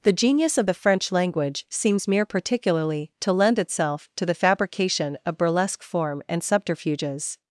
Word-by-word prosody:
The 205 Hz, -, +6 dB
genius 285 Hz, -, +3 dB
of 250 Hz, -, +3 dB
the 185 Hz, -2 st, +1 dB
French 195 Hz, +1 st, +2 dB
language 165 Hz, -6 st, -1 dB
seems 200 Hz, -3 st, 0 dB
mere 200 Hz, +1 st, +3 dB
particularly 170 Hz, -8 st, -1 dB
to 190 Hz, -, +1 dB
lend 210 Hz, +5 st, +4 dB
itself 160 Hz, -5 st, -2 dB
to -, -, -3 dB
the 175 Hz, -1 st, 0 dB
fabrication 185 Hz, -5 st, +1 dB
of 170 Hz, -2 st, -3 dB
burlesque 175 Hz, +3 st, 0 dB
form 150 Hz, -6 st, -4 dB
and 170 Hz, 0 st, -3 dB
subterfuges. 155 Hz, -6 st, -2 dB
180 Hz, 160 wpm, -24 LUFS, 160-200 Hz, -, The